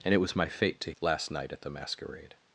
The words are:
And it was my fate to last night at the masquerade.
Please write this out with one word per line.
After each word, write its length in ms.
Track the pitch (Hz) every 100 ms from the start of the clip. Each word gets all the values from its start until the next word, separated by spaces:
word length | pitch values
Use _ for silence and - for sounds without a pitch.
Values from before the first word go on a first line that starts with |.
And 80 | 92
it 60 | 98
was 160 | 92
my 120 | 92 82
fate 320 | - 98 -
to 100 | - 78
last 280 | 82 78 -
night 220 | 76 67
at 100 | 73
the 80 | 71
masquerade. 640 | 71 - - - 76 - - _